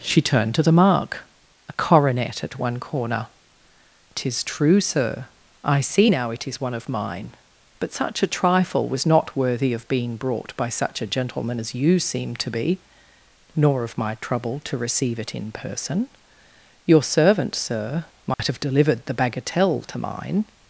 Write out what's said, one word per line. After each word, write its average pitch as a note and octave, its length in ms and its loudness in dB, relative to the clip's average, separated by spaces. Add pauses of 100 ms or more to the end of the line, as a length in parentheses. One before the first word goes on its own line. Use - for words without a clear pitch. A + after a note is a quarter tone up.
She - 180 4
turned A2+ 340 2
to D#3+ 80 2
the D#3+ 80 6
mark; F3 560 2 (420)
a - 40 -16
coronet C#3 720 2
at - 140 -10
one A#2+ 220 -4
corner, A#2 480 -4 (880)
"'Tis - 280 -4
true, E3+ 380 4
Sir, B2+ 460 -2 (360)
I C#3 180 2
see G#3+ 280 4
now B2+ 240 2
it - 160 -8
is B2+ 140 -8
one B2 120 -4
of A#2 140 -8
mine: G#2+ 480 -6 (460)
but F3 120 -6
such - 300 -2
a F#3 100 -2
trifle F3+ 540 2
was C3 180 -4
not D#3+ 300 4
worthy B2+ 380 0
of A#2 160 -8
being A#2+ 260 -2
brought A2+ 400 -4
by A#2+ 140 -2
such - 320 -4
a A2+ 60 -4
gentleman B2 520 -4
as A2+ 160 -6
you D#3 260 4
seem B2 380 -4
to - 140 -4
be; C3+ 320 -2 (720)
nor C#3+ 280 4
of A2+ 140 -6
my A2 240 -2
trouble B2 440 -4
to - 120 -4
receive A#2+ 420 -2
it - 160 -8
in A2 160 -8
person. - 580 -4 (760)
Your D#3 180 8
servant, E3+ 520 2
Sir, A#2+ 500 -4 (220)
might - 220 -2
have - 120 -4
delivered C#3 460 2
the - 80 -4
bagatelle C3+ 760 0
to - 100 -10
mine." - 460 -4 (260)